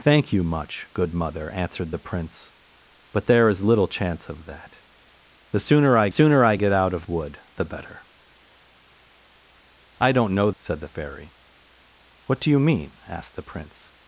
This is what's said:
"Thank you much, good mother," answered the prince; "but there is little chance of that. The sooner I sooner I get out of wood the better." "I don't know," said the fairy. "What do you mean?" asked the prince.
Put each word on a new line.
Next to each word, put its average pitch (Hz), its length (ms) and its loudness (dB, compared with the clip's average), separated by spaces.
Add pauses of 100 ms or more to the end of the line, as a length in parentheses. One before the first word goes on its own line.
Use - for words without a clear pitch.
"Thank 147 320 2
you 95 100 2
much, 80 500 -6
good 87 200 -2
mother," 80 380 -6
answered 87 420 -6
the 82 80 -8
prince; - 520 -10 (600)
"but 104 140 -4
there 117 240 4
is 95 140 -2
little 104 240 2
chance 87 420 -6
of 80 160 -14
that. - 340 -18 (720)
The 104 80 0
sooner 143 380 4
I 104 120 4
sooner 143 360 4
I 110 120 4
get 101 160 2
out 92 220 2
of 82 140 -8
wood 80 320 -6 (160)
the 90 100 -4
better." - 400 -14 (1900)
"I 127 120 4
don't 117 240 2
know," 104 200 4
said 78 240 -6
the 76 80 -12
fairy. 71 480 -12 (880)
"What 131 140 -2
do 156 100 -2
you 143 100 4
mean?" 123 380 0 (100)
asked 85 280 -12
the - 60 -10
prince. - 520 -16 (140)